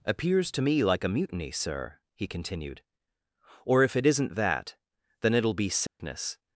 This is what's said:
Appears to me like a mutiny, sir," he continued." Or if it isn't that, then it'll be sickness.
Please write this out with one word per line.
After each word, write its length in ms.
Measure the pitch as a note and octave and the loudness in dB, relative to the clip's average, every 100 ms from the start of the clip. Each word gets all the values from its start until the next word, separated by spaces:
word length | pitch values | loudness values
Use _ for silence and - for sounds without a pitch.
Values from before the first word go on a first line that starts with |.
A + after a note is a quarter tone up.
Appears 480 | - - E3+ F#3+ F3 | -2 -2 2 2 0
to 120 | - | 0
me 200 | C3+ D3+ | 2 4
like 200 | G2+ F2+ | 4 2
a 60 | F#2 | 2
mutiny, 420 | A2 F#3+ F2+ C#2+ | -2 -2 -4 -6
sir," 480 | - - C#2 B1 - _ | -6 -6 -6 -8 -12 _
he 120 | _ G2+ | _ -8
continued." 540 | F2 F2 F2+ D2 C2 _ _ _ _ _ _ _ - | -6 -6 -8 -8 -12 _ _ _ _ _ _ _ -12
Or 180 | - B2+ | 2 4
if 120 | C3 | 4
it 120 | B2+ C#3 | 4 4
isn't 260 | C#3 C3+ | 2 -2
that, 420 | F#2+ G2+ C#2 - - _ _ _ _ | 0 0 0 -6 -20 _ _ _ _
then 140 | A2+ | 2
it'll 180 | A#2 A2+ | 4 2
be 160 | G2 G2 | 0 -2
sickness. 680 | - - _ E2 C2+ - - _ | -2 -4 _ -10 -8 -10 -12 _